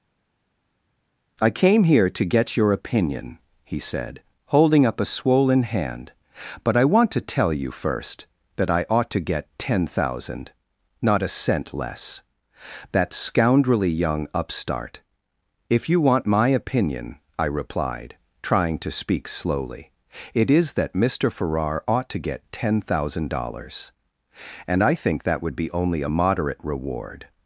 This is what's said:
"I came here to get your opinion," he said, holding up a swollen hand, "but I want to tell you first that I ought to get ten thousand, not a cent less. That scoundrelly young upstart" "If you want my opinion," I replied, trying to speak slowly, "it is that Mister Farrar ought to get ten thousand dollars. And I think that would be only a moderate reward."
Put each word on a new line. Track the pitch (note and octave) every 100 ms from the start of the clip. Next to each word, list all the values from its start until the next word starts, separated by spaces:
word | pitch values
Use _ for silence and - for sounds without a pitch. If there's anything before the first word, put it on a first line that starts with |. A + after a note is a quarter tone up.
| _ _ _ _ _ _ _ _ _ _ _ _ _ _
"I | A2+
came | - F#3 A3
here | E3+ C#3 F#2
to | -
get | F#2 A2+ A#2 -
your | G#2+
opinion," | G2 - A#2 D#2+ B1+ A#1+ - _ _
he | _ D2+
said, | - C#2 A#1 - _ _ _
holding | D3 D#3+ D3+
up | B2 -
a |
swollen | G#2 - C3 C3 C3+ C3
hand, | A#2 A2 C#2 A#1+ C2 _ _ - - -
"but | - A#2
I |
want | C#3 G#3+ A#3+
to | B2
tell | - - F#2+
you | D2+ C2
first | - D#2+ A#1+ - - - _ _ -
that | F2+
I | E2+ -
ought | A#2 A2+
to | G2+ D#2
get | D#2 - -
ten | - G#2 E2
thousand, | - C#2 B1 - B1 - _ _ _ _ _
not | A#2 G#2
a | F#2
cent | - - E2 -
less. | C#2+ A#1+ - - - _ _ _ _ - - -
That | G2 F2+
scoundrelly | - - - A#2 C3 B2+ A#2 F#2+
young | D#2+ E2 D2+ D2
upstart" | F2 E2 - - B1 A#1 - _ _ _ _ _ _ _
"If | A#2 -
you | F3
want | C#3+ B2+ G#2
my | G#2 B2
opinion," | C3 - C3 E2+ B1 A#1 B1+ _ -
I |
replied, | D#2 D2 C#2 F#2 C2+ A#1 A#1+ - _ _
trying | - G#2 E2+ D#2+
to | -
speak | - - E2 -
slowly, | - F2 C#2+ B1+ A#1+ - _ _ - -
"it | A#2 A2
is | D3+ E3
that | - D#2+ F2+
Mister | B2 - B2
Farrar | - F2 D#2+ D#2 D#2 -
ought | A#2 -
to | F#2
get | D2+ C2 _
ten | - A2 G#2+
thousand | - E2 D2 E2+ D2
dollars. | C2+ A#1+ A1+ - - - _ _ _ _ - - - -
And | F2+
I | G#2+ E3
think | - D#2
that | - D#2
would | E2
be | C#2 E2
only | F2 F2+ E2
a | C#2+
moderate | D#2+ F2+ F#2 D2 C2
reward." | D2+ C#2 C2+ A#1+ G1+ C#2 - _